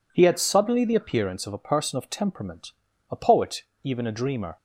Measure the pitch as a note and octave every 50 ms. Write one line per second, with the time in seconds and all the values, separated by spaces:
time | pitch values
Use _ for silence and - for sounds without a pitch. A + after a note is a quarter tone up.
0 | _ _ _ - F3+ F3 E3 - - - - G3 G#3+ A3+ A#3+ B3 B3 A3 A#3 G#3
1 | - - - A#2 G#2 F#2 F#2 F#2+ - G#2 G2+ G2+ _ - C#3+ D3+ - - - C3
2 | - _ - - G#3 G3 - - G#2+ F#2 E2 E2+ - - _ _ _ _ _ _
3 | _ _ - - - - A#3 E3 F#2+ - - - _ _ _ _ - C#3 B2+ A#2+
4 | A#2+ A2+ G#2+ G#2+ B2 C#3 C#3 A#2 G2 E2+ - _